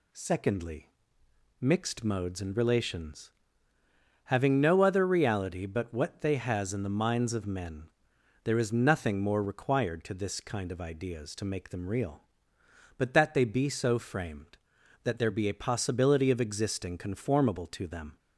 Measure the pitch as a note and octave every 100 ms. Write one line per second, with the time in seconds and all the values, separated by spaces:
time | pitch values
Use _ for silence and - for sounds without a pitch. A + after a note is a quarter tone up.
0 | _ - - E3+ C3 G2 E2 D2+ _ _
1 | _ _ _ _ _ _ B2+ F#3 - -
2 | A2 G2 F2+ F2+ G2 G2+ A#2+ A#2+ - F2
3 | D#2+ - - _ _ _ _ _ _ _
4 | _ _ - B2+ C#3 C3+ D3 F#3+ F#3+ F#3+
5 | F#3 F3+ C3 G#2 F#2+ F2+ G2 A2 A#2 A2+
6 | E3 - D3+ C#3 A#2 G#2+ G2 G2+ G2+ G2+
7 | A2+ A#2 A#2+ A#2 G2 F#2+ E2+ D#2 D#2+ _
8 | _ _ _ _ A#2 A2+ G#2+ A#2 C3 D#3
9 | A#2+ G2 G2+ G#2 G2+ - - C#3 G2 E2
10 | - F#2+ G2 - - G#2+ F2+ F2+ E2+ D#2+
11 | F#2 E2 D2+ - G2+ F#2+ - F#2 F2+ A#2+
12 | F#2+ D2 _ _ _ _ _ - - -
13 | B2+ D#3+ D#3 C#3+ A#2+ A2+ C#3 - B2+ A#2+
14 | - G#2 E2+ D2 - - _ _ _ _
15 | - A2+ A2+ G2+ G2+ G2 - A#2+ - A#2+
16 | C3+ C#3+ C3 A#2+ A2 G#2 G#2+ - F#2 F2
17 | G#2 F#2+ - C#3+ C3 F2+ E2+ - F2+ D#2+
18 | D2+ - _